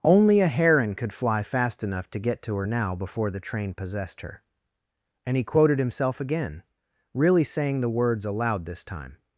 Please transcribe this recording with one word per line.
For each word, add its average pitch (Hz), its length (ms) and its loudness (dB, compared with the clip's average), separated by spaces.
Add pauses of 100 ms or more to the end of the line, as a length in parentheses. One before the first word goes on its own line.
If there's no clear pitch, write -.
Only 208 360 8
a 190 80 4
heron 139 480 4
could 110 180 -6
fly 110 300 0
fast 123 400 -2
enough 95 280 -4
to 107 80 -6
get 113 240 -2
to 107 120 -4
her 98 120 -2
now 107 300 -2
before 98 360 -4
the 92 100 -8
train 101 340 -6
possessed 95 460 -8
her. - 220 -14 (840)
And 127 100 -2
he 123 80 0
quoted 151 340 4
himself 131 420 -4
again, 131 420 -6 (500)
really 160 320 4
saying 139 360 -2
the 120 100 0
words 117 340 0
aloud 104 400 -2
this 87 200 -10
time. 71 340 -12 (180)